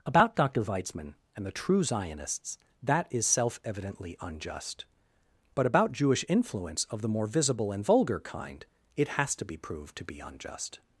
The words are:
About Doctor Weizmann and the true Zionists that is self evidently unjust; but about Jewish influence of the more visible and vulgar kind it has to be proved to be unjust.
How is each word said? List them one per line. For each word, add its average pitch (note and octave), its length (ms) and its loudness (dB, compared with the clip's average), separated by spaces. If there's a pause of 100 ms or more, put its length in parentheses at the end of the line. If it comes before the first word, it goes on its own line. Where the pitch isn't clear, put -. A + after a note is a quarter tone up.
About A3+ 320 4
Doctor C3+ 280 2
Weizmann F2+ 500 -6 (220)
and G2+ 100 -6
the F#2+ 60 -4
true F#3+ 320 2
Zionists E2 720 -4 (240)
that C#3+ 300 2
is A#2 160 0
self A#2+ 360 2
evidently G2 560 -8
unjust; D#2 640 -8 (680)
but B2+ 140 2
about E3 240 4
Jewish C3+ 360 2
influence G#2 580 0
of G#2+ 180 -6
the A2 100 2
more G#2+ 140 0
visible A#2 440 2
and G2+ 140 -4
vulgar F#3 340 4
kind - 460 -10 (300)
it D3 140 2
has - 260 0
to - 100 -8
be E2 120 -10
proved D#2 400 -10
to - 80 -10
be C#2+ 140 -12
unjust. - 600 -12 (220)